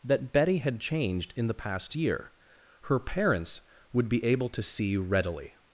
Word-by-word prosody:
That 135 -1 +1
Betty 155 +6 +5
had 135 -8 -2
changed 95 - -2
in 120 -1 -1
the 115 - -1
past 95 +4 -5
year, 155 0 -1 0.5
her - - +2
parents 85 0 0 0.2
would 120 -2 +2
be 120 -1 +1
able 125 +1 +3
to 115 - -4
see 100 -2 +3
readily. 95 -2 -1
115 Hz, 170 wpm, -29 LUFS, 95-135 Hz, 0.5 s, Betty